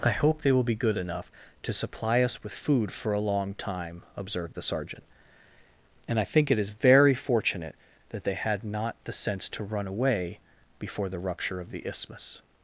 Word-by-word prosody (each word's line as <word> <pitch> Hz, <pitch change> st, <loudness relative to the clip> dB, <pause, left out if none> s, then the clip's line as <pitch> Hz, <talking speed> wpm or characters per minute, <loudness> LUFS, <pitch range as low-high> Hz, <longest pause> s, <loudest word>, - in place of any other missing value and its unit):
"I 120 Hz, -, +5 dB
hope 155 Hz, +3 st, +2 dB
they 140 Hz, -, +4 dB
will 130 Hz, -1 st, +4 dB
be 115 Hz, -2 st, 0 dB
good 110 Hz, -2 st, +1 dB
enough 90 Hz, -2 st, -4 dB, 0.4 s
to -, -, -2 dB
supply 115 Hz, +3 st, +2 dB
us 125 Hz, 0 st, +1 dB
with 105 Hz, -, -7 dB
food 120 Hz, -10 st, +1 dB
for 105 Hz, -, -2 dB
a 105 Hz, -, +1 dB
long 100 Hz, -1 st, -1 dB
time," 85 Hz, -4 st, -6 dB
observed 95 Hz, -4 st, -4 dB
the -, -, -7 dB
Sergeant," -, -, -1 dB, 1.0 s
and 115 Hz, -1 st, +1 dB
I -, -, +3 dB
think 150 Hz, +7 st, +3 dB
it -, -, +4 dB
is 105 Hz, -1 st, -1 dB
very 130 Hz, +6 st, +8 dB
fortunate 110 Hz, -, -1 dB, 0.3 s
that -, -, -8 dB
they 100 Hz, -, 0 dB
had 105 Hz, +1 st, -2 dB
not 105 Hz, +2 st, -4 dB
the -, -, -5 dB
sense 95 Hz, -2 st, +3 dB
to -, -, -5 dB
run 100 Hz, -1 st, -4 dB
away 100 Hz, -4 st, -1 dB, 0.4 s
before 100 Hz, -2 st, -4 dB
the 90 Hz, -1 st, -7 dB
rupture 90 Hz, 0 st, -3 dB
of 90 Hz, -, -12 dB
the -, -, -9 dB
isthmus." -, -, -3 dB
105 Hz, 195 wpm, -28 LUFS, 95-120 Hz, 1.0 s, very